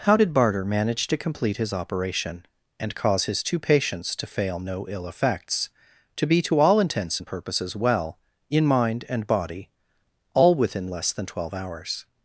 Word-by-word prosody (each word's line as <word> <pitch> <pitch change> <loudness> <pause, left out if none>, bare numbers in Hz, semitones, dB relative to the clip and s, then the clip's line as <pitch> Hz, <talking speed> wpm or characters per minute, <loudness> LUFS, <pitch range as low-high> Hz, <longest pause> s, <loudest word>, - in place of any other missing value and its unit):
How 205 +1 +7
did 215 -6 +4
Barter 110 -8 +3
manage 105 +3 0
to 155 - 0
complete 125 -10 -3
his 110 -3 -2
operation 90 -2 -4 0.3
and 110 0 -5
cause 100 -4 +2
his 105 - 0
two 175 - -1
patients 140 - +1
to - - -5
fail 95 -4 -3
no 95 +1 -6
ill 90 -2 -7
effects, 85 - -1 0.4
to - - -1
be 165 +3 +4
to 160 -2 +2
all 195 +8 +7
intents 110 - 0
and - - -12
purposes 90 0 -3
well 105 -7 0 0.3
in 155 +1 +3
mind 120 -4 +2
and 115 -4 -3
body 95 -4 -2 0.6
all 175 +1 +8
within 95 - -1
less 90 -3 0
than - - -6
twelve 85 +1 -7
hours? 90 -4 -6
105 Hz, 175 wpm, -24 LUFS, 95-140 Hz, 0.6 s, all